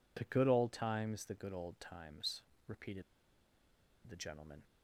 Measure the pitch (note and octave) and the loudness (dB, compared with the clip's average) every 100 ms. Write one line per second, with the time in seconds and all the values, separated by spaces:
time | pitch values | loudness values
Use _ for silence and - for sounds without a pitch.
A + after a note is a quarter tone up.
0 | _ - - B2+ C3+ B2 A#2+ - A2+ A2 | _ -10 2 6 8 8 6 0 0 0
1 | A2 G#2+ - G2 G2 F#2 F2 - - F2+ | 0 -2 -6 -6 -6 -4 -6 -8 -12 -12
2 | D#2 D2+ - - _ _ - A2 - F#2+ | -12 -6 -6 -6 _ _ -14 -10 -8 -8
3 | - _ _ _ _ _ _ _ _ _ | -10 _ _ _ _ _ _ _ _ _
4 | - F2 F2 D2+ D#2 D2 - _ | -16 -8 -8 -8 -12 -16 -18 _